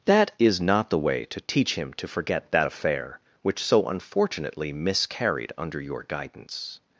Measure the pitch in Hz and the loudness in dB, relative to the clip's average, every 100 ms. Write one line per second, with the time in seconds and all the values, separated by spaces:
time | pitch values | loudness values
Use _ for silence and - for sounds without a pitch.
0 | - 208 202 - 113 95 90 101 110 82 | 6 4 4 4 4 4 2 2 2 0
1 | 73 65 - 95 - 143 123 - 69 - | 2 0 -4 -10 -2 0 0 -2 -6 -8
2 | - - 80 85 - 85 76 - 80 69 | -6 -6 -2 -4 2 2 2 0 -2 -2
3 | 64 - _ _ 98 - - 113 90 92 | -6 -16 _ _ -4 -2 4 4 4 -4
4 | - 101 202 - 76 - 76 71 87 95 | -2 0 0 -2 -8 -6 -6 -2 -2 0
5 | - - 117 71 57 - 82 76 69 65 | -4 -2 -2 -2 -6 -8 -8 -6 -8 -8
6 | - 76 69 - - - - - _ | -6 -8 -8 -14 -14 -14 -14 -16 _